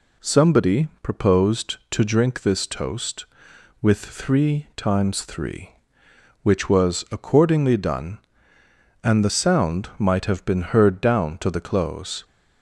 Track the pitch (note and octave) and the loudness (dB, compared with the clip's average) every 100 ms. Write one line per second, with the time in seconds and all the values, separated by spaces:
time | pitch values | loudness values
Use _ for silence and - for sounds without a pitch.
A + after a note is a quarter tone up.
0 | _ _ - C#3+ E3 C3+ F#2 G#2+ D#3 _ | _ _ 0 4 4 4 2 0 -2 _
1 | - - G#2 F#2 G2 A2+ - - _ - | -10 -2 2 4 2 0 -6 -14 _ -2
2 | G#2+ A2 B2 A#2+ G#2 F#2+ - - C2+ A2 | 0 2 0 0 -2 -2 -4 -8 -8 -6
3 | - - - _ - - _ _ G#2+ G2+ | -10 -12 -20 _ -20 -20 _ _ 0 0
4 | - - - C3+ D3+ D3 - - A2 G2+ | -2 -12 -2 0 2 -2 -6 -6 -2 0
5 | G2 - - - C2 G1+ F#2+ _ _ _ | 0 -4 -10 -10 -10 -10 -16 _ _ _
6 | _ _ _ _ G#2+ F#2+ - G2 F2+ F2 | _ _ _ _ 0 0 2 2 2 -2
7 | - A2 - C#3 E3 D#3 C3+ A2+ F2+ C2+ | -10 -14 2 2 4 2 2 0 -2 -6
8 | D#2+ G#2 _ _ _ _ _ _ _ _ | -8 -14 _ _ _ _ _ _ _ _
9 | A#2 A2 G2+ - F3+ F3+ E2+ E2+ - - | 0 2 2 0 0 0 0 -4 -8 -4
10 | G2 F#2 - F#2 - F#2 F2 A#2 G#2 F#2 | 0 0 -2 -4 -2 -4 0 4 4 4
11 | A#2 A#2+ D#2 E2+ G2 F2 - G2+ D#2 D#2 | 0 0 -4 -4 -4 -6 -2 -2 -2 -6
12 | D#2 - - _ _ _ | -12 -14 -16 _ _ _